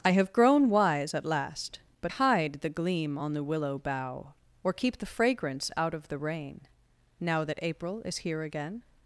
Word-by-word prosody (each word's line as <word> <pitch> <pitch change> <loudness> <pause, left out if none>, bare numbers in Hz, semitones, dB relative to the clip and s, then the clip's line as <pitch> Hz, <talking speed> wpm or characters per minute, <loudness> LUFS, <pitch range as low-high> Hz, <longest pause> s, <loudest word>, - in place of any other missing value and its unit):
I 185 - +6
have 195 0 +4
grown 260 +1 +8
wise 165 -8 +4
at - - -3
last 145 -3 -3 0.2
but 175 0 -4
hide 170 - +2
the 160 - -2
gleam 160 -3 -2
on 150 +1 -4
the 145 -1 -3
willow 145 -2 -2
bough, 135 0 -6 0.3
Or 185 - +2
keep 250 +5 -2
the 210 - -6
fragrance 185 - 0
out 165 +1 0
of 155 -1 -9
the 145 - -6
rain 155 -1 -6 0.6
Now 165 -2 +1
that 155 -1 -5
April 170 +6 -4
is 180 - -3
here 160 -3 -4
again? 155 +9 -7
160 Hz, 185 wpm, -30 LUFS, 145-185 Hz, 0.6 s, grown